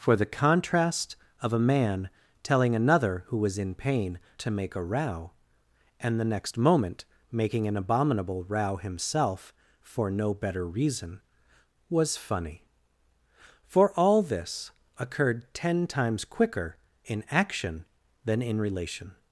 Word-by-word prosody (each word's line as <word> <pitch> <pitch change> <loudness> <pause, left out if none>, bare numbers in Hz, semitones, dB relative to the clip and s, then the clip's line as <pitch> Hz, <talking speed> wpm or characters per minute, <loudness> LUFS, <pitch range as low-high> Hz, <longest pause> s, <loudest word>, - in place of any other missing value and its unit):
For 120 - +6
the 105 -1 +1
contrast 170 +4 +2 0.3
of 120 -1 -1
a 115 - +3
man 115 -7 +2 0.3
telling 130 -4 +4
another 115 - +4
who 120 - -3
was 105 -2 0
in 95 -2 -4
pain 110 -10 -2 0.2
to 120 - -4
make 100 -2 -4
a 90 - -3
row, 85 - -3 0.7
and 115 -1 0
the - - 0
next 110 -3 -3
moment 130 - +3 0.3
making 110 -1 0
an 105 0 -1
abominable 100 -4 0
row 100 0 -1
himself 95 - -2 0.3
for 95 - -3
no 105 +1 0
better 95 -3 -4
reason, 110 - -3 0.7
was 160 -2 +2
funny. 85 -6 -6 1.0
For 195 +1 +6
all 200 +5 +7
this 85 - -5 0.3
occurred 125 -3 -1
ten 170 0 0
times 115 -8 -1
quicker 115 - -1 0.3
in 110 -1 -5
action 145 - 0 0.4
than 110 +2 0
in 110 -2 -2
relation. 95 -5 -5
110 Hz, 135 wpm, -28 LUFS, 95-140 Hz, 1.0 s, all